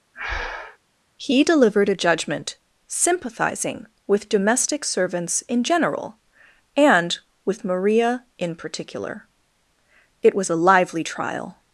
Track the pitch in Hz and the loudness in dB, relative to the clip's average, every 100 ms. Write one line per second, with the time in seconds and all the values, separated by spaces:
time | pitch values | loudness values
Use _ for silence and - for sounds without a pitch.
0 | _ - - - - - - _ _ _ | _ -14 -8 -8 -8 -12 -16 _ _ _
1 | _ _ - 247 311 320 226 202 202 196 | _ _ 0 2 4 6 4 4 2 2
2 | 170 165 - 147 - - _ _ _ - | 0 0 -2 -6 -8 -14 _ _ _ -2
3 | 339 180 247 - 156 - - - - _ | 0 -2 -4 -4 -4 -2 -8 -8 -14 _
4 | - 208 - 208 196 247 - 294 - - | 0 0 2 0 2 2 0 -4 -4 -2
5 | 180 180 170 - - 240 240 339 190 - | -2 -2 -4 -6 -2 -2 0 0 0 -2
6 | - - _ _ - _ _ - 196 185 | -8 -14 _ _ -20 _ _ 4 6 4
7 | 170 - _ _ - 202 190 185 196 220 | 2 -6 _ _ -6 -4 -4 0 2 2
8 | 233 247 _ - 175 165 160 - - 120 | 2 -2 _ -8 -8 -6 -10 -12 -10 -8
9 | 98 214 _ _ _ _ _ _ _ _ | -8 -10 _ _ _ _ _ _ _ _
10 | _ _ 226 202 185 165 180 190 180 165 | _ _ 2 2 -2 2 4 4 2 -4
11 | 156 - - - 185 - _ | -8 -6 -6 -6 -10 -16 _